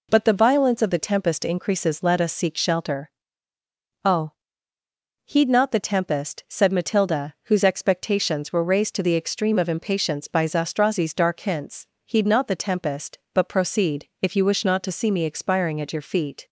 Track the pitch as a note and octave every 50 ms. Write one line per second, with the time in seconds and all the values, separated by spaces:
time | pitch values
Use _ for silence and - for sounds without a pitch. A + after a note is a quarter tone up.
0 | _ _ A3 A3 - A3+ G#3 F#3+ A3 B3 C#4 D4 C#4 B3+ A#3+ - A3+ F#3+ F3+ E3
1 | - - G#3 G3 - F3 D#3 - - - F3 F3+ - - F#3+ - - G3+ E3 -
2 | - F3 F3 E3+ E3+ D#3+ - - - D#3+ _ - - - E3 E3 - - C#3+ C3+
3 | D3 _ _ _ _ _ _ _ _ _ _ _ _ _ _ _ _ _ _ _
4 | _ G3 F3+ E3 D#3 D#3 _ _ _ _ _ _ _ _ _ _ _ _ _ _
5 | _ _ _ _ _ _ - C#4+ D4 B3 B3 B3 C4+ C4+ - G#3 - - G#3 F#3+
6 | F#3 - D#3+ C#3+ C#3+ - - - _ _ - - G#3 F3+ F#3+ F3+ E3+ - - G#3
7 | G3 F3 E3+ D3 C#3+ D3+ - _ _ - G#3+ G3 G3+ F#3+ F#3 - - - F#3 _
8 | - - G#3 G3+ - - E3 D3 D3 - - E3+ E3+ F3 F#3 G3+ G#3+ - - -
9 | F3 F3 E3+ E3 E3 - - - G#3+ A3 G#3+ G3+ E3+ E3+ D#3+ E3 - - G3 G3
10 | - - D3+ D3 - - - E3 D#3+ D#3 - E3+ E3 - - - G#3 G#3+ G#3 -
11 | E3 D#3+ - - E3+ E3+ E3 - - G#3 F3 D3+ C#3+ - - - - _ _ _
12 | _ _ - A3 G3 G#3 G#3 B3 C4+ - F#3+ - - G#3 F#3 F#3 - D3+ C#3+ C#3+
13 | - - - _ _ _ _ F#3+ F3 _ - G3 F#3 - - A3 G3 D#3+ D3 C#3+
14 | - _ _ _ - F3+ - G3 F#3+ G3 G3+ - - F#3+ F#3 F#3+ - F#3+ E3+ -
15 | - G#3+ G3+ F3 E3 D#3 - - - - F#3+ F#3+ F3+ E3 D3+ D3+ D3+ C#3+ - D3+
16 | C#3+ - - F3+ D3+ C#3+ C3+ - - _